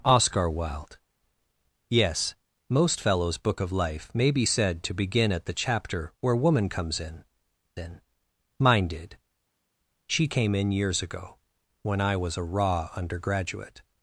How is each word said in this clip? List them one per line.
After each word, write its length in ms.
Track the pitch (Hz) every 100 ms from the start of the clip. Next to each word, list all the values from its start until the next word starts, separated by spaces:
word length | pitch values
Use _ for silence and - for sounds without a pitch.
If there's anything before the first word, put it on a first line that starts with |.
OSCAR 460 | 131 127 - 101 87
WILDE 480 | 80 80 73 76 - _ _ _ _ _ _ _ _ _
Yes, 460 | 117 95 80 - - _ _ _
most 300 | 131 170 -
fellows' 380 | 107 92 87 -
book 220 | 107 -
of 120 | 92
life 380 | 95 82 76 -
may 160 | 117 135
be 160 | 139
said 360 | 110 - 98 82
to 100 | -
begin 400 | 92 98 113 110
at 120 | 87
the 60 | -
chapter 640 | 85 - 113 - 87 78 _
where 160 | 127 120
woman 320 | 156 143 98
comes 320 | - 82 78
in 240 | 82 80 _ _ _ _ _ -
in; 220 | 85 87 _ _ _ _ _ _
mine 280 | 127 113 87
did. 320 | 80 85 - _ _ _ _ _ _ _ _ -
She 200 | - 151
came 280 | 135 110
in 160 | 98 101
years 300 | 98 98 87
ago, 380 | 90 90 87 - _ _ _ _
when 180 | 107 98
I 160 | 98
was 220 | 98 87 92
a 60 |
raw 480 | 85 98 98 87 80
undergraduate. 840 | - 87 87 101 98 90 98 101 - _ _